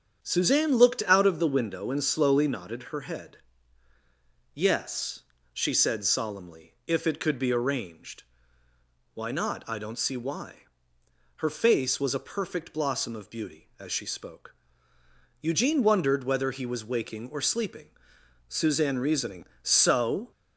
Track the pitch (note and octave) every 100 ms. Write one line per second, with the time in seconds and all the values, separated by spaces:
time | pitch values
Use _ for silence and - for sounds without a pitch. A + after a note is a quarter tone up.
0 | _ _ - F3 F#3 C#4+ D#4 A#3+ A#3+ -
1 | G3 F#3+ G3 D#3+ D#3+ C3+ A2+ F2+ G#2+ C#3
2 | C#3 - C#3+ C#3 D3+ G#2+ F2+ A#2+ - D3
3 | C3+ C#3+ E2 - _ _ _ _ _ _
4 | _ _ _ _ _ - F#3+ B2 - -
5 | - - _ _ _ - - - C#3 A2
6 | G2+ - A2 G2+ F2+ E2 D#2+ _ - E3
7 | E3 D3 D#3 C3 B2+ A#2+ B2+ C#3 F#2 D#2+
8 | - - _ _ _ _ _ _ _ _
9 | _ - A2+ C#3+ G#3 G#2 - A2 G#2+ A#2
10 | - B2+ B2 E3+ G2+ - _ _ _ _
11 | _ _ _ - D#3 - A#3 F#3 C3 -
12 | C3+ C3 - - F#3 F3 - D#3 C#3+ B2
13 | B2+ A2+ G2 A2+ G2+ D#2 _ _ F#2+ -
14 | G#2 - G2 D#2+ - _ _ _ _ _
15 | _ - _ _ D#3+ D#3+ B3+ D#4+ G#3+ G#3
16 | C#3 C#3 B2+ C3+ C3+ B2+ B2 A#2+ G#2+ A#2+
17 | A2+ G#2+ A#2+ D3 - A#3 A3 - - _
18 | _ - _ _ _ - D#3+ C#3+ C#3+ C3
19 | C#3 D3+ A2+ F#2 - _ - - F3+ C3
20 | A#2 D#3 A#3+ _ _